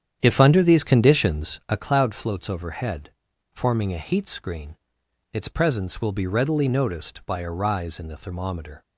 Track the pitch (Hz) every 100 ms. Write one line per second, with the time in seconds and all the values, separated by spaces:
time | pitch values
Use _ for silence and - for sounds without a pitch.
0 | _ _ 123 - 135 175 170 165 - 127
1 | 120 151 95 76 76 - - 104 - 139
2 | 127 - 117 98 - 90 85 - 120 80
3 | 71 _ _ _ _ - 127 113 101 85
4 | - 196 202 - - 82 76 76 _ _
5 | _ _ _ 110 - - 165 113 95 -
6 | 110 101 92 107 139 151 139 131 123 85
7 | - - - 90 87 85 104 98 85 78
8 | 78 78 - 87 92 87 76 71 _